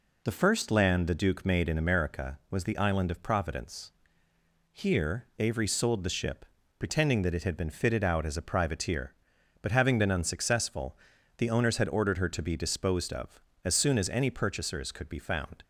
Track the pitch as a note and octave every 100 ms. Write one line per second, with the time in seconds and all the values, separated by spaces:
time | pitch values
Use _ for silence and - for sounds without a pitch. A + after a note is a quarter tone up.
0 | _ _ - - F3+ A3 - G#2+ F#2+ F2+
1 | E2+ E2 G2 - G2 F2+ D#2+ D#2 E2+ F#2
2 | D2+ - C2+ C#2 _ F#2+ G2 G#2+ G2+ G2
3 | F2+ E2+ - G#2+ F#2 C#2 A1+ - - _
4 | _ _ _ _ _ _ _ - G3 C#3
5 | D2+ G#2+ - - A2 A2 G#2 - A#2+ A2+
6 | F2+ - - C#2 - _ _ _ - -
7 | D3+ A#2 F2+ E2+ F#2+ D#2+ D#2+ - A#2+ A2+
8 | G2 E2 D#2 D#2+ - G2 E2 D#2+ - D#2
9 | B1+ _ _ _ _ _ G#2+ A#2+ C3 A#2+
10 | G2+ F#2 E2 F2 - A#2 - - C2 -
11 | - _ _ - A#2 A2+ A#2 G#2+ A2 F#2+
12 | G2+ F2 F2 - E2+ D#2+ D#2+ - F#2+ F2+
13 | - B1 - - _ _ F2+ - D3 B2+
14 | F#2 G2 C3+ - G#2+ - - D2 C2+ -
15 | C#2+ D#2 - E2 - -